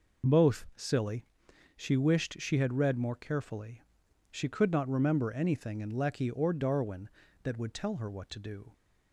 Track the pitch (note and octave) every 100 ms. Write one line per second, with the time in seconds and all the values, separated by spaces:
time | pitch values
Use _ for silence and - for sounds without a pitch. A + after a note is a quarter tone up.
0 | _ _ C3 D3+ D#3+ - - - - C3
1 | G#2 A#2 - _ - - _ - - C3+
2 | C#3+ E3 - - - C#3 C3 B2 C#3+ B2
3 | A#2+ A#2+ - D3+ - G#2+ G#2+ A#2+ _ _
4 | _ _ _ - C#3+ - G#3 D#3+ C3 C3
5 | C#3+ D#3 A#2 A#2 F3 D3 A2+ G#2+ G#2 A#2
6 | C#3+ - B2+ B2 E3 D#3+ C3 C#3+ A2 F#2
7 | G2+ - - _ C3+ A#2 A2+ - G3+ F#3
8 | A2 G2 F#2 A2 G#2+ G2+ A2+ _ _ _
9 | _